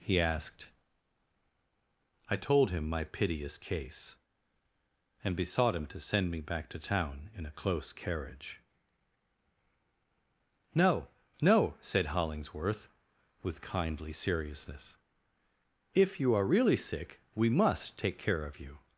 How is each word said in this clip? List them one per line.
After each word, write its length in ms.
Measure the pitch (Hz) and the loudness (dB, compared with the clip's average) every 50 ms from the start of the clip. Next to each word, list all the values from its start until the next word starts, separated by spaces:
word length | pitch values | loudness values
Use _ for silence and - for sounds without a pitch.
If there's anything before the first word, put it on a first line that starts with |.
he 180 | - - 95 87 | 0 2 2 4
asked. 500 | 85 82 80 78 - - - - - - _ _ _ _ _ _ _ _ _ _ _ _ _ _ _ _ _ _ _ _ _ _ _ _ _ _ _ _ _ _ _ | 4 2 0 -2 -6 -10 -12 -16 -20 -20 _ _ _ _ _ _ _ _ _ _ _ _ _ _ _ _ _ _ _ _ _ _ _ _ _ _ _ _ _ _ _
I 80 | - 101 | -4 -4
told 360 | 95 - - 143 143 135 101 | -4 2 4 4 4 4 4
him 180 | 90 82 76 78 | 2 -2 -2 -2
my 140 | 80 80 76 | -2 -4 -4
piteous 540 | - - - 110 87 82 73 71 71 - | -6 -2 -2 0 0 0 -4 -6 -8 -10
case, 600 | - - - 95 80 69 64 - - - - - _ _ _ _ _ _ _ _ _ _ _ _ _ _ _ _ _ _ _ _ _ - | -10 -6 -6 -6 -6 -6 -8 -12 -12 -12 -14 -16 _ _ _ _ _ _ _ _ _ _ _ _ _ _ _ _ _ _ _ _ _ -4
and 120 | 104 90 | -4 -2
besought 400 | 85 90 - - - 123 117 90 | -2 -2 -2 0 2 2 2 2
him 100 | 82 76 | -2 -6
to 120 | - - 78 | -6 -8 -10
send 320 | - - - 104 95 87 | -4 0 0 0 0 0
me 100 | 82 82 | -2 -4
back 280 | 76 - 85 80 76 - | -4 -4 -6 -6 -6 -8
to 80 | - 78 | -12 -12
town 500 | - - 101 95 82 71 67 69 73 - - | -4 -2 -2 0 0 -2 -6 -12 -14 -14 -12
in 100 | 85 80 | -12 -12
a 60 | 73 | -12
close 420 | - - - 98 90 78 - - - | -12 -4 -2 -2 -2 -2 -4 -8 -12
carriage. 680 | - - 90 85 78 69 - - - - - - - _ _ _ _ _ _ _ _ _ _ _ _ _ _ _ _ _ _ _ _ _ _ _ _ _ _ _ _ _ _ _ _ _ _ _ _ _ _ _ _ _ _ _ | -8 -6 -6 -6 -6 -6 -10 -14 -14 -16 -16 -16 -18 _ _ _ _ _ _ _ _ _ _ _ _ _ _ _ _ _ _ _ _ _ _ _ _ _ _ _ _ _ _ _ _ _ _ _ _ _ _ _ _ _ _ _
"No, 340 | 151 180 190 143 87 69 - _ _ _ _ _ - | 4 6 6 4 2 -2 -8 _ _ _ _ _ 2
no!" 340 | 143 175 220 214 117 80 - - | 6 6 6 6 6 2 -2 -8
said 260 | - - - 98 85 | -10 0 2 2 2
Hollingsworth 840 | 73 73 90 82 80 78 78 73 - - 78 80 98 110 - - - _ _ _ _ _ _ _ _ _ _ - | 4 2 0 0 0 -2 -6 -8 -8 -8 -2 -2 -2 -2 -2 -8 -20 _ _ _ _ _ _ _ _ _ _ -6
with 180 | 92 82 - | -6 -6 -6
kindly 500 | - - - 95 82 82 78 76 78 80 | -10 -4 -2 -2 0 0 -2 -4 -6 -8
seriousness. 880 | 78 - - 98 90 80 78 73 73 - - - 73 73 - - - _ _ _ _ _ _ _ _ _ _ _ _ _ _ _ _ _ _ _ _ | -8 -4 0 0 0 0 0 -4 -8 -10 -10 -10 -12 -12 -14 -16 -18 _ _ _ _ _ _ _ _ _ _ _ _ _ _ _ _ _ _ _ _
"If 260 | 185 196 185 - - | 4 4 4 2 0
you 140 | 139 127 113 | 2 4 4
are 120 | 101 98 | 4 4
really 340 | 101 156 226 262 226 139 | 4 4 4 6 4 4
sick, 420 | - - - - 73 85 - - _ _ _ _ | 2 0 -4 -4 -6 -6 -10 -12 _ _ _ _
we 140 | 107 113 117 | 2 2 4
must 480 | 117 160 220 170 95 - - - - | 4 4 4 4 2 0 -4 -8 -6
take 200 | - - 98 - | -2 -2 -2 -2
care 280 | - - 110 92 78 76 | 0 0 0 0 0 -2
of 140 | 73 - - | -6 -8 -10
you." 200 | - 71 69 - _ _ _ | -14 -14 -14 -18 _ _ _